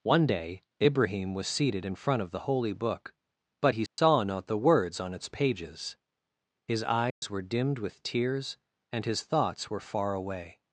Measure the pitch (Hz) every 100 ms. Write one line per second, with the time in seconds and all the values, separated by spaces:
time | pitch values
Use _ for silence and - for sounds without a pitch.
0 | 107 156 147 92 82 92 _ _ 147 139
1 | 104 98 95 95 92 - 143 101 95 92
2 | - 131 90 90 - 131 113 101 113 92
3 | - _ _ _ _ _ 143 113 107 -
4 | 160 147 98 95 - 107 135 151 90 -
5 | 92 92 - - 139 98 80 80 - -
6 | _ _ _ _ _ _ - 113 110 117
7 | 120 - - 98 92 117 135 135 101 _
8 | - 120 123 135 135 - _ _ _ 117
9 | 113 107 - 160 104 - - 101 - 107
10 | 101 98 95 92 87 - _